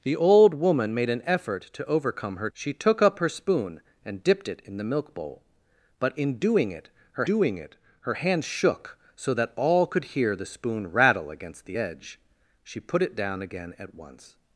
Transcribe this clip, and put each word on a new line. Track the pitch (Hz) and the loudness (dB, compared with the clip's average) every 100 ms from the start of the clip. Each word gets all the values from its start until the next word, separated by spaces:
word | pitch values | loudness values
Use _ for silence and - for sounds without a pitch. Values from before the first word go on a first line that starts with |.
The | 131 | -2
old | 156 170 208 214 | 2 8 10 8
woman | 147 180 147 107 | 6 2 2 0
made | 117 120 | 0 0
an | 120 | -2
effort | - 180 - 95 - | -2 -2 -2 -8 -8
to | - | -12
overcome | 143 151 139 - 104 95 | -4 -2 -2 -6 -8 -6
her. | 107 | -8
She | - 147 | -6 -10
took | 135 220 220 | -2 0 4
up | 202 - | 4 4
her | 165 | -4
spoon | - - 170 95 78 _ _ | -2 -2 0 -2 -10 _ _
and | - 98 | -12 -2
dipped | 165 196 - | 0 0 -2
it | 87 | -10
in | - 101 | -10 -8
the | |
milk | 107 147 147 | -4 -4 -6
bowl, | 87 76 65 _ _ _ _ _ _ | -10 -10 -12 _ _ _ _ _ _
but | 127 - | -4 -2
in | 143 120 | -4 0
doing | 208 220 110 | 2 2 0
it | 80 - _ _ | -4 -16 _ _
her | - | -4
doing | 123 214 160 90 | 0 2 0 -2
it | 76 _ _ _ | -12 _ _ _
her | - | -8
hand | 107 175 175 | -4 -2 -2
shook | - - 185 - - - _ | -4 0 0 0 -12 -20 _
so | - - | -8 -4
that | 120 117 | -2 -2
all | - 143 180 175 | -2 2 2 2
could | 180 | -2
hear | 143 139 113 | -4 -2 0
the | 95 92 | -2 -8
spoon | - 120 110 92 | -6 -4 -4 -2
rattle | 95 131 104 76 | 4 4 4 -4
against | 76 85 - - | -12 -14 -16 -8
the | 95 | -6
edge. | 98 76 - - _ _ _ _ | -6 -8 -16 -20 _ _ _ _
She | - 110 | -14 -14
put | - 175 | -4 -2
it | 180 - | -2 -2
down | 98 95 | -6 -6
again | 95 92 87 - | -8 -10 -12 -14
at | 95 | -18
once. | 82 76 64 - _ _ | -16 -20 -20 -20 _ _